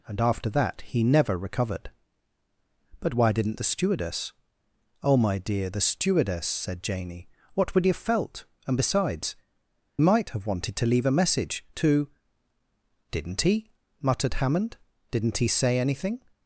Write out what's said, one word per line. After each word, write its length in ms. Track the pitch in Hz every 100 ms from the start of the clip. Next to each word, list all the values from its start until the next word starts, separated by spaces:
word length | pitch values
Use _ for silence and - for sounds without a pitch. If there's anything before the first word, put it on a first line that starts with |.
| -
And 120 | 101
after 300 | 117 113 113
that 320 | 117 113 -
he 220 | - 120
never 340 | 113 151 143 90
recovered." 540 | 95 - 120 87 - _ _ _ _ _ _ _ _ _ _ -
"But 140 | 170
why 180 | 120 113
didn't 260 | 104 104 -
the 60 |
stewardess," 720 | - - 190 170 85 - - _ _ _ _ _ _ _
"Oh, 140 | 156 131
my 200 | 110 98
dear, 320 | 95 101 95
the 120 | 101
stewardess!" 680 | - - 185 180 104 85 -
said 360 | - - 90
Janey. 440 | - 92 90 87 - _ _
"What 200 | - 185
would 120 | 185
he 40 | 180
have 80 | 175
felt? 480 | - 226 - - - _ -
And 100 | 123
besides... 580 | - 196 175 80 - - _ _ _ _ _ -
might 300 | 160 226 202
have 160 | 107 104
wanted 300 | 90 - -
to 100 | 117
leave 200 | 123 127
a 120 | 143
message... 480 | 180 - 82 - - -
to," 340 | 160 147 143 _ _ _ _ _ _ _ _ _ _
"Didn't 320 | 82 78 95
he?" 280 | 170 214 - _ _ _
muttered 360 | 135 123 131 -
Hammond. 420 | 131 165 226 - _ _ _
"Didn't 280 | 117 113 -
he 100 | 117
say 320 | - 127 127
anything?" 420 | 127 135 190 247 _ _